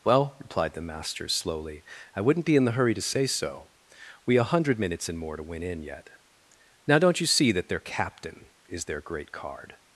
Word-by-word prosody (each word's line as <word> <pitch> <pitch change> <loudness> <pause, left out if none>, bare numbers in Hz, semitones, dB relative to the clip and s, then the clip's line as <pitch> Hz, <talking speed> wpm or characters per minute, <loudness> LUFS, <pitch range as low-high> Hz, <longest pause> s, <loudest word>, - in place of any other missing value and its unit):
"Well," 140 +1 +4
replied 80 - -3
the 80 - -10
master, 80 -2 -7
slowly, 75 -1 -3 0.3
"I - - -3
wouldn't 155 +6 +3
be 160 - +5
in 135 -2 +6
the 120 - +2
hurry 120 -2 +3
to 95 - -8
say 135 +7 +1
so. - - -3 0.5
We 125 0 +5
a 120 - +5
hundred 145 -3 +1
minutes 90 -4 -3
and 85 - -6
more 80 -1 -8
to 80 - -10
win 80 +1 -10
in 90 -3 -7
yet. 75 - -14 0.8
Now, 145 +1 +7
don't 180 -1 +5
you 165 - 0
see 125 - +7
that 90 -5 -3
their - - -2
captain - - -7 0.2
is 85 -2 -7
their - - -6
great - - -10
card. - - -12
110 Hz, 210 wpm, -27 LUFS, -, 0.8 s, Now